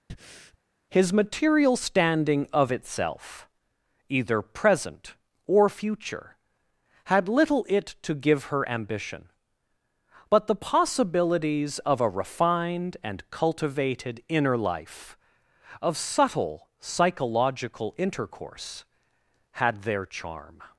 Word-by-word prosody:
His 185 -1 +4
material 260 +6 +4
standing 155 -8 +2
of 140 -4 +3
itself, 125 - -6 0.6
either 120 -5 0
present - - 0 0.3
or 205 +4 +6
future, 210 +1 -7 0.7
had 195 +1 +3
little 290 0 +4
it 200 +1 0
to 160 - -4
give 145 0 +2
her 140 -1 -2
ambition, 110 -3 -6 1.0
but 215 0 +5
the 220 - +2
possibilities 175 - +1
of 140 -3 0
a 115 - +4
refined 170 - -1
and 100 -4 -9
cultivated 140 -7 -2
inner 140 -6 +2
life, 95 -5 -6 0.6
of - - -1
subtle 75 0 0
psychological 125 -8 -1
intercourse, 185 +1 -7 0.7
had 120 -5 0
their 100 -3 -2
charm. 80 -3 -12
150 Hz, 95 wpm, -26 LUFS, 125-190 Hz, 1.0 s, or